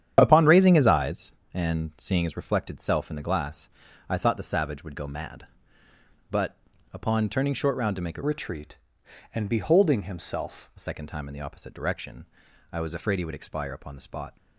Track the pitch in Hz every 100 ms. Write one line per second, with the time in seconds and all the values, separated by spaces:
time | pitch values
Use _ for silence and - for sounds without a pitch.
0 | _ - 127 156 151 175 185 170 120 76
1 | 69 - - _ _ 90 85 82 80 -
2 | - 92 85 - - 98 - 76 - 82
3 | - 76 73 90 73 - - - - -
4 | - 92 117 - - 90 76 73 80 71
5 | 71 71 78 - - _ _ _ _ _
6 | _ _ _ 104 95 _ _ _ _ -
7 | 113 110 107 135 139 139 139 131 110 92
8 | 87 - 139 147 - 78 73 - _ _
9 | _ - - 117 104 113 - 175 180 120
10 | 90 87 - 82 78 - - - - -
11 | 73 80 71 71 71 - - - 76 95
12 | - 53 82 _ _ _ _ 85 82 80
13 | - 98 80 73 - 78 71 67 73 69
14 | - 80 69 _ _